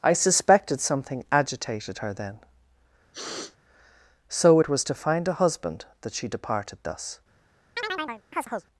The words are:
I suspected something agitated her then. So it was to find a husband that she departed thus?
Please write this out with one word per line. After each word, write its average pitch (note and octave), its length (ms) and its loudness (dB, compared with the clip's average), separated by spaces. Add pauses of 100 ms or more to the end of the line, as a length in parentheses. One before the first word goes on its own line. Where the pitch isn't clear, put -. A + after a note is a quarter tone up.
I D3+ 100 6
suspected F#3 680 4
something C3+ 500 -4
agitated B2 680 -2
her G#2 160 -6
then. G2+ 260 -10 (1900)
So E3 300 6
it D#3 120 4
was C#3+ 160 0
to C3+ 100 -4
find E3 320 -2
a F#3 60 -2
husband D3 520 -2 (160)
that A2+ 120 -8
she - 140 -8
departed G#2+ 560 -6
thus? - 360 -10 (1600)